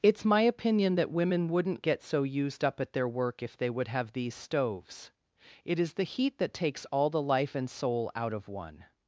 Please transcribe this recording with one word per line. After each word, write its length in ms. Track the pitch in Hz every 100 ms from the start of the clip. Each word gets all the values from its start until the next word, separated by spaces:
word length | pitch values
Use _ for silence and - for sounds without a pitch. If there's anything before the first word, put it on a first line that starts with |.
It's 220 | 202 208
my 160 | 220 208
opinion 540 | 233 - 233 214 196
that 160 | 180 -
women 360 | 170 175 175 170
wouldn't 360 | 175 175 175
get 180 | 160 147
so 220 | - 151
used 400 | 139 139 139 -
up 160 | 139 -
at 140 | 131
their 140 | 135 123
work 360 | 120 123 -
if 120 | 120
they 140 | - 123
would 180 | 117 123
have 260 | 127 120
these 200 | 127 123
stoves; 800 | - - 151 123 95 - - - _ _ _ - -
it 160 | - 170
is 140 | 170
the 100 | -
heat 360 | 185 - 269 -
that 140 | 180
takes 320 | - 165 -
all 240 | - 139 151
the 100 | 156
life 360 | 143 131 143
and 140 | 139 127
soul 420 | - 135 120 110
out 180 | 117 117
of 140 | 107 104
one. 380 | 98 82 76 - _